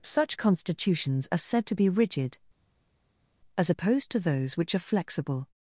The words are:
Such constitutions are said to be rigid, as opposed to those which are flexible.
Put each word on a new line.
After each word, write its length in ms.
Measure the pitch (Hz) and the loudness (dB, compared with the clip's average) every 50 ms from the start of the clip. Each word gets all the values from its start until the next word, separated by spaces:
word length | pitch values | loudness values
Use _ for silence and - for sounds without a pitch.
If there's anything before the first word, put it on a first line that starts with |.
| - | -2
Such 360 | - - 302 302 - - - | 0 0 0 0 0 -2 0
constitutions 880 | - 214 185 - - - 165 - - 202 175 - - 139 135 135 135 - | 2 2 2 2 0 -4 -4 0 0 0 0 0 0 -2 -2 -2 -2 -2
are 80 | - 165 | -2 -2
said 280 | - - - 240 220 | 0 0 0 0 0
to 100 | - 214 | -2 0
be 140 | 180 202 196 | 2 2 2
rigid, 480 | 180 214 233 - - 143 131 123 - _ _ - _ _ _ _ _ _ _ _ _ _ _ _ _ _ _ _ _ _ - - _ | 4 2 2 2 0 -4 -4 -4 -6 _ _ -20 _ _ _ _ _ _ _ _ _ _ _ _ _ _ _ _ _ _ -20 -8 _
as 140 | - 175 - | 0 2 2
opposed 420 | 170 - 165 202 247 277 - - | 2 0 2 0 2 0 0 -2
to 80 | - 226 | -4 -2
those 380 | 170 165 143 135 131 135 - | 0 2 0 2 0 -2 -2
which 160 | - 170 - - | -2 -2 0 -2
are 60 | 185 | -4
flexible. 720 | - - 220 196 165 - - - 139 - 139 131 139 _ _ _ _ | -2 0 -2 -2 0 -2 -4 -4 -2 -2 -4 -4 -6 _ _ _ _